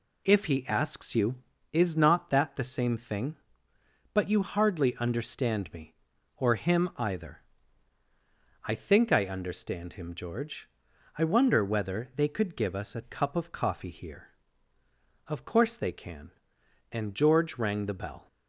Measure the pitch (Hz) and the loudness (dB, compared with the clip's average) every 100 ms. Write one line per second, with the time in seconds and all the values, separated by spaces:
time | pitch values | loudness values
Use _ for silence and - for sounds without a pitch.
0 | _ _ - 202 - 135 - 104 151 - | _ _ 4 4 4 -2 0 0 0 -4
1 | - 117 104 127 _ _ _ 160 175 160 | -2 2 2 -2 _ _ _ 0 2 4
2 | 156 175 - 139 151 - 127 - 123 117 | 4 4 2 0 0 -4 -4 0 0 -2
3 | - 101 131 160 _ _ _ _ _ _ | -4 -4 -4 -8 _ _ _ _ _ _
4 | _ 214 180 208 190 202 214 170 135 - | _ -2 2 0 2 2 2 4 0 2
5 | 120 117 - - 120 107 92 82 78 _ | 0 0 -2 -2 0 0 -4 -10 -14 _
6 | _ _ _ _ 123 113 175 175 180 - | _ _ _ _ 0 2 2 2 0 -2
7 | 110 90 82 - _ _ _ _ _ _ | -4 -4 -8 -16 _ _ _ _ _ _
8 | _ _ _ _ _ _ - 110 - 208 | _ _ _ _ _ _ -6 -6 4 4
9 | 233 123 95 95 90 - - 90 87 - | 6 2 2 -4 -4 -6 -6 -6 -8 -10
10 | 85 85 87 92 151 - - _ _ _ | -10 -8 -8 -6 -8 -10 -16 _ _ _
11 | _ - 160 208 269 127 98 107 92 98 | _ -4 0 2 4 2 2 0 0 -4
12 | 127 - 147 - 196 - 101 92 101 117 | -6 -2 -2 0 -4 0 -2 -2 -6 -8
13 | - - 143 170 - - 110 87 90 - | -10 -4 -2 -2 -6 -2 -2 -2 -10 -10
14 | 85 73 - _ _ _ _ _ _ _ | -14 -14 -20 _ _ _ _ _ _ _
15 | _ _ - 151 - 226 226 - 98 - | _ _ -10 -10 0 2 2 0 -4 -6
16 | - 76 78 _ _ _ _ _ _ 120 | -12 -12 -16 _ _ _ _ _ _ -6
17 | 107 98 151 160 165 - 110 104 101 95 | -4 2 4 4 2 -2 0 0 -2 -4
18 | 85 - - _ | -8 -12 -20 _